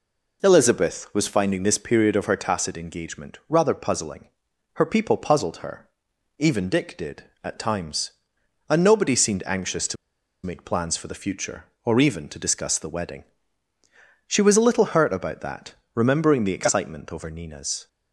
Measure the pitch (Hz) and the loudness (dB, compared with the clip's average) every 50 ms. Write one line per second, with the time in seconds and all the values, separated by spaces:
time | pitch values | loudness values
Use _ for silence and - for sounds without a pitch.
0 | _ _ _ _ _ _ _ _ - 196 185 165 123 120 101 - 90 78 - - | _ _ _ _ _ _ _ _ 6 8 8 8 8 6 4 2 0 -2 -2 -6
1 | - - - 104 101 - - 104 101 98 98 92 92 104 101 - _ - 117 113 | -16 -4 -2 -2 -2 2 0 0 2 2 -2 0 0 0 0 0 _ 0 2 4
2 | 110 107 101 104 92 - 98 - - - 92 85 - 95 87 85 82 85 - 87 | 4 4 2 0 0 0 -2 -2 0 -4 -2 -2 -2 -6 -8 -10 -12 -10 -10 -10
3 | 82 80 - - 73 62 - - _ _ 151 165 127 131 104 - - - 92 80 | -10 -10 -12 -16 -16 -18 -18 -20 _ _ 0 2 2 2 -2 -2 -2 -4 -4 -4
4 | 82 76 69 - - _ _ _ _ _ _ _ _ _ _ - 165 160 - 220 | -4 -10 -12 -16 -18 _ _ _ _ _ _ _ _ _ _ -2 0 2 2 -2
5 | 220 - 110 - - - 147 143 104 82 80 - - 71 - - _ _ _ _ | 0 0 -2 -2 2 0 0 2 2 -4 -8 -8 -12 -12 -12 -14 _ _ _ _
6 | _ _ _ _ _ _ _ - 143 160 131 104 92 92 - 170 170 - - - | _ _ _ _ _ _ _ 0 0 0 0 0 -2 -2 -2 -4 -4 -6 -12 -10
7 | 85 73 69 - - _ _ _ - 90 - - - 113 110 98 85 76 73 - | -10 -10 -10 -14 -20 _ _ _ -12 -12 -12 -6 -4 -4 -2 -2 -4 -8 -8 -8
8 | - - _ _ _ _ _ _ _ _ _ _ _ _ 147 160 175 202 220 214 | -8 -8 _ _ _ _ _ _ _ _ _ _ _ _ 0 4 6 4 4 4
9 | 190 147 127 117 - - 104 92 - - 95 95 90 - - 85 - - - - | 4 0 2 0 2 0 0 -4 -4 -4 -4 -4 -4 -6 -6 -6 -6 -6 -8 -10
10 | _ _ _ _ _ _ _ _ - 90 85 - _ - 107 90 85 85 - - | _ _ _ _ _ _ _ _ -10 -10 -10 -10 _ -4 -4 -4 -2 -4 -6 -8
11 | - 82 - - - 101 95 - - - - 82 - _ _ _ _ 120 113 123 | -8 -12 -14 -8 -6 -8 -6 -6 -8 -10 -10 -14 -18 _ _ _ _ 2 4 4
12 | 143 147 101 82 73 71 - - 87 82 - - 80 69 - - - 78 78 85 | 4 2 0 -4 -12 -12 -12 -6 -4 -4 -4 -4 -4 -4 -4 -4 -4 -6 -6 -8
13 | 85 - 71 69 - _ _ _ _ _ _ _ _ _ _ _ _ _ _ _ | -8 -8 -10 -16 -16 _ _ _ _ _ _ _ _ _ _ _ _ _ _ _
14 | _ _ _ _ _ _ - - 202 202 202 220 233 240 233 - 208 - - 165 | _ _ _ _ _ _ 0 4 6 6 6 6 4 4 4 4 2 4 4 2
15 | 156 - 92 92 - 82 65 - - 71 67 - _ - - _ _ _ _ 117 | 4 4 0 -4 -4 -8 -8 -8 -10 -10 -10 -10 _ -20 -20 _ _ _ _ 0
16 | 113 127 139 160 156 156 151 127 107 95 90 - - - - 101 85 71 80 76 | 2 2 2 4 4 4 4 4 2 -2 -2 0 -2 0 0 0 -2 -4 -12 -14
17 | - - 87 78 - 82 80 82 85 80 76 71 73 - - - - _ _ _ | -12 -12 -12 -10 -10 -10 -12 -12 -12 -12 -14 -12 -10 -10 -10 -10 -12 _ _ _
18 | _ _ | _ _